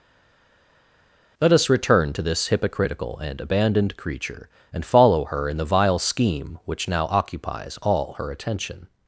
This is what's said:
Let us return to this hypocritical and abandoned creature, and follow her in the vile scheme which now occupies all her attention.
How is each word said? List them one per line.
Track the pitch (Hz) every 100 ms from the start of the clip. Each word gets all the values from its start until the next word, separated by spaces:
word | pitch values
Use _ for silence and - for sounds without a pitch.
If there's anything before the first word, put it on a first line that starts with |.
| _ _ _ _ _ _ _ _ _ _ _ _ _ _
Let | 165
us | 165 -
return | 127 - 107 76
to | 76
this | 82 80 -
hypocritical | 104 101 - 98 - 58 -
and | 78 69
abandoned | 71 98 107 104 101 -
creature, | 85 65 - 69 - _ _
and | 90 -
follow | 123 123 82 67
her | 71 71
in | 78
the | 76
vile | 95 101 90
scheme | - - 117 76 65 82
which | - 76 -
now | 85 80
occupies | 101 - 85 - - - -
all | 104 82 67 -
her | 76
attention. | 69 - 101 - 87 87 _